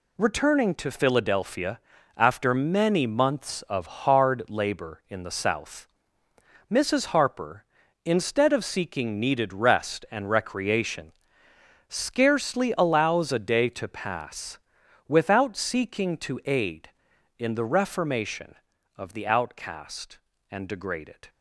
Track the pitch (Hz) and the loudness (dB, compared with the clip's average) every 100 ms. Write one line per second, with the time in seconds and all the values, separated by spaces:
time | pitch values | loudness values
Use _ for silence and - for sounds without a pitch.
0 | _ - 214 - 294 294 220 160 143 - | _ 0 0 2 2 4 2 0 -6 0
1 | 135 123 104 98 92 - 87 117 _ _ | 4 4 2 0 -2 -6 -6 -8 _ _
2 | _ - 117 - 131 127 147 196 214 196 | _ 4 4 4 0 0 0 0 2 2
3 | 120 110 131 143 - - - 98 87 - | 0 2 0 0 -10 -12 -6 -6 -6 -4
4 | - 135 131 127 - 104 104 95 82 78 | 4 4 4 0 -4 -4 -2 -4 -10 -14
5 | _ 95 90 - 101 78 78 - - _ | _ -12 -8 -2 -2 -2 -8 -20 -20 _
6 | _ _ _ _ _ _ _ 233 294 285 | _ _ _ _ _ _ _ 0 2 0
7 | - 165 135 - 76 92 _ _ _ _ | 2 2 2 0 -12 -14 _ _ _ _
8 | - 175 - - 302 277 - 196 170 - | 0 0 2 2 4 2 -2 -4 -4 -4
9 | 117 104 123 127 104 95 120 98 - - | -4 -2 0 0 -4 2 4 4 0 -14
10 | - 107 98 110 - 98 95 113 120 - | -12 -8 0 0 0 -6 0 0 -2 -8
11 | 80 _ _ _ _ _ _ _ _ - | -14 _ _ _ _ _ _ _ _ -10
12 | - - 269 285 - 247 254 - 175 156 | -6 2 4 4 -2 -2 -2 2 4 4
13 | 160 170 147 127 98 117 120 - 110 - | 4 2 0 -4 2 2 2 -2 -10 -8
14 | 104 87 80 - - - _ _ _ _ | -8 -8 -10 -12 -14 -16 _ _ _ _
15 | - 160 156 214 269 - - 247 247 - | 2 2 6 4 2 -2 -4 -2 -2 -4
16 | 190 160 - 123 - 139 98 80 - _ | -4 -4 -6 -6 -2 -2 -2 -6 -18 _
17 | _ _ _ _ 117 113 113 175 196 - | _ _ _ _ -4 -2 0 0 0 -4
18 | 156 123 104 - - - _ _ _ - | -2 -2 -4 -10 -14 -20 _ _ _ -14
19 | 95 110 101 113 120 - - 80 76 - | -12 -8 2 2 2 -8 -12 -12 -12 -14
20 | - - _ _ _ 98 95 101 95 82 | -14 -20 _ _ _ -12 -8 -8 -6 -6
21 | 76 - - _ | -10 -20 -20 _